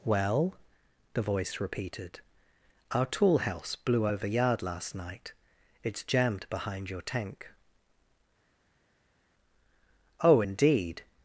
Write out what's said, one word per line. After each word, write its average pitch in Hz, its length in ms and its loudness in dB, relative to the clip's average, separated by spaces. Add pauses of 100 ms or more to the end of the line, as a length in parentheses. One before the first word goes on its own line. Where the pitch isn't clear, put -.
"Well?" 107 560 0 (540)
the 120 80 0
voice 101 380 -2
repeated. 92 600 -8 (680)
"Our 127 160 0
tool 180 320 2
house - 380 -4
blew 117 320 0
over 104 220 -2
yard 120 360 2
last 87 320 -8
night. 90 380 -10 (500)
It's - 220 -6
jammed 123 460 0
behind 98 380 -6
your 92 140 -8
tank." - 480 -8 (2750)
"Oh, 151 200 8
indeed!" 98 640 2 (220)